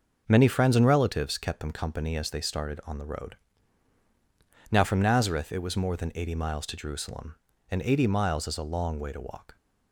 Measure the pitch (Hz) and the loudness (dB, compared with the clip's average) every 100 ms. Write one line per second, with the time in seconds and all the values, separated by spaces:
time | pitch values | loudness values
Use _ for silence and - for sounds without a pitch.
0 | _ _ - 110 131 - 131 120 120 143 | _ _ 4 8 8 6 4 6 6 6
1 | 123 82 69 - - - 78 - 82 78 | 4 0 -4 -4 -6 -4 -6 -4 -6 -4
2 | 78 80 76 76 - 76 76 73 - 73 | -2 -2 -4 -6 -6 -6 -6 -8 -8 -10
3 | 73 73 - - _ _ _ _ _ _ | -8 -10 -10 -16 _ _ _ _ _ _
4 | _ _ _ _ _ _ - 107 98 95 | _ _ _ _ _ _ 0 2 4 2
5 | 104 120 107 80 - 92 90 98 92 87 | 4 4 2 -2 -4 -6 -4 -2 -2 -2
6 | 82 80 85 82 78 76 - - 78 71 | -4 -4 -4 -4 -4 -4 -8 -10 -8 -8
7 | - - 76 - _ _ _ 92 120 139 | -8 -10 -14 -18 _ _ _ -4 0 2
8 | 120 101 98 76 78 82 78 85 85 76 | 2 2 0 -2 -4 -8 -4 -2 -2 -4
9 | 73 67 64 - - _ _ _ _ | -8 -10 -12 -14 -20 _ _ _ _